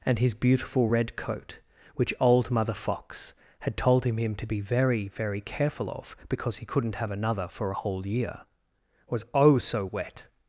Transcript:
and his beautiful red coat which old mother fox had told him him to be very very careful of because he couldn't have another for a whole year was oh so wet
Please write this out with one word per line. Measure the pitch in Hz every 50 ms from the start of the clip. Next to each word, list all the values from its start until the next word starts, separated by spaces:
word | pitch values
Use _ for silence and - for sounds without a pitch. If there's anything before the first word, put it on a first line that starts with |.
| -
and | 139 127 101
his | 123 123 104
beautiful | - 123 123 131 127 - - - 131 120
red | 107 117 117 117 113 -
coat | - - - 110 - - - - - _ _ _ _ - - _
which | - 120 - - -
old | 131 123 123 123 117 -
mother | 123 113 110 110 101
fox | - - - 90 - - _ - - - - - _ _ _ _ _
had | - 123 110
told | - - 131 127 127 -
him | 127 113
him | 110 117 110 107
to | - 117
be | 110 110 104
very | 101 98 123 123 135 131 123 110 101 98
very | - - 110 104 101 104
careful | 101 - - - 143 151 - - 107 -
of | - - - - - - - -
because | 135 - - 123 107 -
he | 113
couldn't | - - 143 117 113 104
have | - 117 104
another | 101 101 107 113 110 98 90 87
for | - - 110 95
a | 98
whole | - - 107 95 95 92
year | 101 104 123 117 85 - - - _ _ _ _ _ _ _ _ _ _ _ _ _
was | 123 113 - _
oh | - 139 143 151 143 123
so | - - - 110 98
wet | 95 107 98 - - - - - _ _ _ _